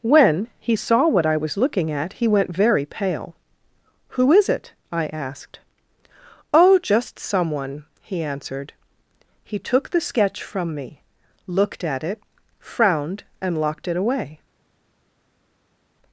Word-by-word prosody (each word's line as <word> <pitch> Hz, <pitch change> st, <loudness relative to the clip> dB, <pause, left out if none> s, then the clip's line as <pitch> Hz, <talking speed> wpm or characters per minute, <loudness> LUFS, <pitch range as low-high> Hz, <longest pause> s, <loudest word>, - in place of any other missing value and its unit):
When, 230 Hz, -, +5 dB
he 235 Hz, -, 0 dB
saw 230 Hz, +7 st, +3 dB
what 180 Hz, -, +3 dB
I 155 Hz, 0 st, +2 dB
was 155 Hz, +3 st, -4 dB
looking 195 Hz, -, 0 dB
at 150 Hz, +6 st, -4 dB
he 235 Hz, -, 0 dB
went 200 Hz, -5 st, +2 dB
very 200 Hz, -7 st, +3 dB
pale. 180 Hz, -2 st, -4 dB, 0.8 s
"Who 255 Hz, +4 st, +5 dB
is 400 Hz, +1 st, +6 dB
it?" -, -, -2 dB, 0.2 s
I 165 Hz, -2 st, -1 dB
asked. 145 Hz, -3 st, -9 dB, 0.9 s
"Oh, 365 Hz, +4 st, +8 dB
just 230 Hz, -, 0 dB
someone!" 150 Hz, -6 st, -2 dB, 0.2 s
he 180 Hz, -5 st, -5 dB
answered. 140 Hz, -1 st, -7 dB, 0.7 s
He 205 Hz, -, -6 dB
took 255 Hz, +5 st, 0 dB
the 345 Hz, -, +2 dB
sketch 210 Hz, -9 st, 0 dB
from 175 Hz, -5 st, -4 dB
me, 145 Hz, 0 st, -10 dB, 0.4 s
looked 195 Hz, +2 st, -1 dB
at 140 Hz, -5 st, -3 dB
it, 195 Hz, +7 st, -4 dB, 0.4 s
frowned 185 Hz, -4 st, 0 dB, 0.2 s
and 170 Hz, -4 st, -1 dB
locked 155 Hz, +3 st, -3 dB
it 175 Hz, 0 st, -1 dB
away. 190 Hz, -, -2 dB
180 Hz, 135 wpm, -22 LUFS, 155-225 Hz, 0.9 s, Oh